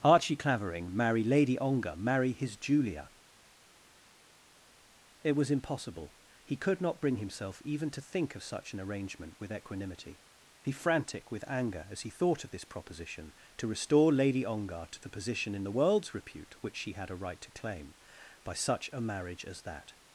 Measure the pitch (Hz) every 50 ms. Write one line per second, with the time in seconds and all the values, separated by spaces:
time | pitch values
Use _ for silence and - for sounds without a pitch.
0 | - 143 170 165 - - 151 - - 147 131 107 101 92 85 85 87 87 92 107
1 | 120 117 113 113 110 113 135 147 147 123 127 - 135 135 139 123 107 87 78 82
2 | 101 120 131 135 127 131 120 - 131 120 - - - - 143 151 131 107 80 73
3 | 71 - - - - - - - - - - - - - - - - - - -
4 | - - - - - - - - - - - - - - - - - - - -
5 | - - - - - 156 143 147 143 123 147 135 - - 143 131 - - 85 82
6 | 78 69 - - - - - - - - 143 135 - 190 190 180 180 170 143 -
7 | - 143 127 101 101 98 - - 107 95 - - - 143 147 143 160 151 - 139
8 | 135 - - 190 165 139 - 101 - - 117 95 - - - 98 95 98 104 101
9 | 98 92 - - 82 80 82 - 107 98 107 104 - - 101 95 98 95 87 -
10 | - 82 78 - - - - - - - - - - 143 135 - - 175 165 160
11 | - - - - - - 117 104 - - 139 127 127 113 92 82 78 98 113 -
12 | - 113 - - 175 180 160 - - - - 87 - - - 92 - - 80 80
13 | 85 - - - 78 78 - - - - - - - 110 107 - - - 147 147
14 | 156 160 147 135 135 139 127 131 120 101 113 107 101 95 87 85 82 - - -
15 | - 95 - 107 98 117 113 - - 107 101 98 98 98 104 123 147 180 208 214
16 | - - - 101 - - - 78 - - - - - 104 - - - 107 92 101
17 | 95 92 92 90 95 90 87 - - - - - - 113 101 82 73 69 - -
18 | - - - - - - - - - 95 85 - - - 123 - - - - 131
19 | 117 110 101 95 90 90 90 - - - 90 - - 104 80 73 - - - -
20 | - -